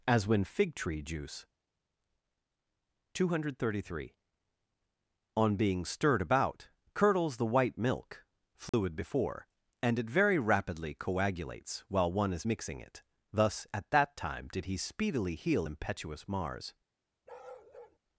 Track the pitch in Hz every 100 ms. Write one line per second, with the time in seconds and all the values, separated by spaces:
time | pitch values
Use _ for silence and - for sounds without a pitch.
0 | - 120 101 107 95 - 196 - 90 78
1 | 78 80 71 - - _ _ _ _ _
2 | _ _ _ _ _ _ _ _ _ _
3 | _ - 185 165 151 131 120 104 - 82
4 | 64 _ _ _ _ _ _ _ _ _
5 | _ _ _ - 110 101 104 92 85 -
6 | 151 117 87 131 95 - - _ _ -
7 | 208 185 165 117 117 123 127 - 117 80
8 | - - _ _ _ _ - 120 92 80
9 | 85 139 87 - - _ _ _ 120 117
10 | 113 147 208 180 107 98 - 80 80 71
11 | - 92 98 85 71 58 - - - 95
12 | 87 92 101 85 113 113 - 67 55 -
13 | _ _ _ 101 107 - - 104 - 147
14 | 143 - 156 131 71 95 90 92 - -
15 | 214 143 92 82 170 131 78 78 - 104
16 | 82 76 - 95 78 60 - _ _ _
17 | _ _ - 480 494 - - 466 466 _
18 | _